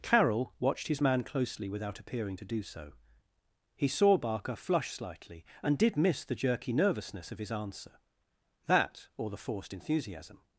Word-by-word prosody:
Carroll 130 - +4
watched 130 +2 0
his 150 -2 -1
man 130 -3 +4
closely 120 -8 -3
without 105 -1 -5
appearing 105 -6 -5
to 100 - -12
do 110 +1 -3
so. 75 -6 -12 0.8
He 140 - +1
saw 200 +8 +6
Barker 110 - -3
flush - - 0
slightly, 85 0 -10 0.2
and 145 -1 +3
did 225 -4 +4
miss 160 -1 +3
the - - -3
jerky 125 -3 -1
nervousness - - 0
of - - -9
his 105 +1 -7
answer 105 -3 -7 0.7
that - - +3
or 110 - -4
the 100 - -8
forced 100 -1 -7
enthusiasm. 100 - -4
115 Hz, 165 wpm, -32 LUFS, 100-140 Hz, 0.8 s, saw